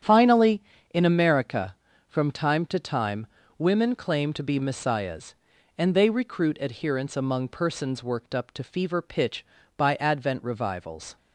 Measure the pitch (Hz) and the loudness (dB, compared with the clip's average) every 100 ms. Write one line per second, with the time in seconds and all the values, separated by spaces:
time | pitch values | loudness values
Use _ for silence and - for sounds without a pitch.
0 | - 220 247 233 220 208 _ _ _ 170 | 6 6 8 6 6 2 _ _ _ 2
1 | 175 170 170 143 120 117 95 - _ _ | 2 4 4 2 0 -4 -6 -10 _ _
2 | _ - 147 - 151 156 170 180 - 135 | _ -2 -2 0 0 0 -2 -4 -4 -2
3 | 107 104 113 _ _ _ 170 208 233 247 | -2 -4 -8 _ _ _ 0 2 0 -2
4 | - 151 147 151 143 139 135 131 131 110 | -2 -2 -2 -4 -2 -2 -2 -4 -2 -2
5 | 95 78 - _ _ _ _ - 180 185 | -4 -8 -16 _ _ _ _ -2 0 4
6 | 214 226 247 - 160 147 139 117 160 131 | 2 2 -6 -2 -2 0 -8 -6 -4 -2
7 | 139 143 131 127 127 - 170 - 135 131 | -4 -4 -2 -2 -4 -4 -4 -4 -6 -6
8 | 123 117 _ 131 - - 127 180 185 175 | -4 -6 _ -8 -6 -12 -8 -6 -4 -4
9 | - - 123 - _ _ _ - 143 143 | -4 -2 -2 -4 _ _ _ -2 0 2
10 | 151 151 131 131 120 113 110 90 82 80 | 0 0 -2 -4 -6 -4 -4 -4 -10 -14
11 | - - _ | -16 -20 _